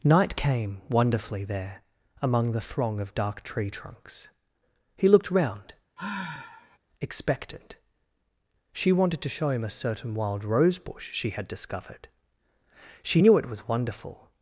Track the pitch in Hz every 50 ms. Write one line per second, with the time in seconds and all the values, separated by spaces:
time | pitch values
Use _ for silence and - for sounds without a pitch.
0 | - 147 156 180 202 - - - - 147 131 120 107 101 98 95 - - 120 117
1 | 120 123 113 110 - - 110 98 98 98 101 98 92 98 98 - _ _ _ _
2 | _ _ _ - - 131 123 117 117 120 113 113 - - - - 127 113 107 104
3 | 101 98 _ - 104 104 101 - - - - 117 104 101 - - - 101 - -
4 | _ - - - - - _ _ _ _ _ _ _ _ _ _ _ _ _ -
5 | 190 196 202 196 - - 180 190 165 117 101 101 - - - _ _ _ _ -
6 | 180 208 208 190 185 160 151 - - - - - _ _ _ _ _ _ _ _
7 | - - - - - - 135 - - - - - _ _ - _ _ _ _ _
8 | _ _ _ _ _ _ _ _ _ _ _ _ _ _ _ - - 190 185 180
9 | 190 180 170 143 - 131 - - 160 147 135 120 113 107 - - - 120 110 -
10 | - 117 107 110 107 104 101 101 104 104 110 123 160 180 180 - - - - -
11 | - - - - - 110 - - 98 - 101 - - - - 92 - - - -
12 | - - _ _ _ _ _ _ _ _ _ _ _ _ _ - - - - -
13 | _ - - - 190 220 214 156 120 120 113 101 - - 113 120 123 110 104 -
14 | - - - - _ _ _ _